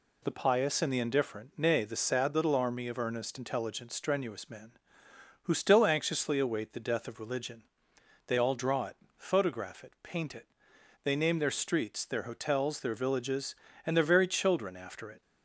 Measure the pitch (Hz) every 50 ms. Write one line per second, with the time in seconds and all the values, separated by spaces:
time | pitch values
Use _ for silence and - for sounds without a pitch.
0 | _ _ _ _ _ - - - - 139 127 127 135 143 - - 165 139 131 123
1 | 120 117 117 143 139 - - 104 110 - _ - 147 165 165 127 107 104 113 -
2 | - - 135 127 131 147 143 156 156 156 147 131 127 123 120 123 123 120 117 127
3 | 120 113 117 117 107 - - - 120 - - 123 113 110 107 - 123 120 - -
4 | - - 143 139 131 113 104 - - - 120 104 107 113 _ _ _ _ _ -
5 | - - - - - - - _ _ - 165 - - - 196 226 226 175 156 151
6 | - - 160 - - - 147 139 139 123 113 107 110 - - - 110 127 117 110
7 | - - 110 - 110 110 127 123 117 - 117 113 - _ _ _ _ _ _ -
8 | _ _ - _ _ - 127 123 120 131 135 120 123 131 139 135 110 95 - _
9 | _ _ _ _ - - - 196 190 175 117 113 101 92 92 - - 127 _ _
10 | - - - 170 165 139 - 117 - _ _ _ _ _ - - - - - _
11 | _ 143 139 147 156 165 170 160 151 139 - - - - 175 160 117 104 - -
12 | - - 135 113 - 120 117 _ - - 143 135 139 151 151 - - 123 113 107
13 | 127 131 135 131 123 135 135 139 135 - - _ - - - - - - 165 165
14 | 156 147 175 185 190 180 - - - 190 180 147 110 92 92 90 92 - - -
15 | 113 107 110 - _ _ _ _